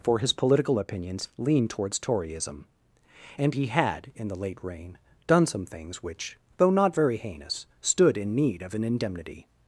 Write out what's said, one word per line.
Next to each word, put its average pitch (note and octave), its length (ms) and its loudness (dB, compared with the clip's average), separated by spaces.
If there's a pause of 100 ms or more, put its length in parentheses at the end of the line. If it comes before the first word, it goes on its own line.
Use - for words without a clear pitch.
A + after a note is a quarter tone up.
For A#2 160 4
his B2 160 0
political C3+ 460 4
opinions F#2+ 580 -6
leaned B2 320 2
towards G2+ 300 -4
Toryism; D#2+ 640 -4 (720)
and C#3+ 160 0
he C3+ 140 -2
had, A#2 480 0
in G#2+ 140 -8
the F#2+ 80 -6
late F#2+ 260 -8
reign, F2 340 -12 (300)
done E3+ 180 6
some G2 200 -4
things E2 360 -12
which, - 380 -10 (180)
though F#3 140 6
not F#3+ 240 4
very C#3 220 2
heinous, E2+ 500 -10 (140)
stood D#3+ 360 4
in G#2 180 -2
need A#2 280 0
of F#2 120 -8
an A2 100 0
indemnity. A2+ 640 -4 (200)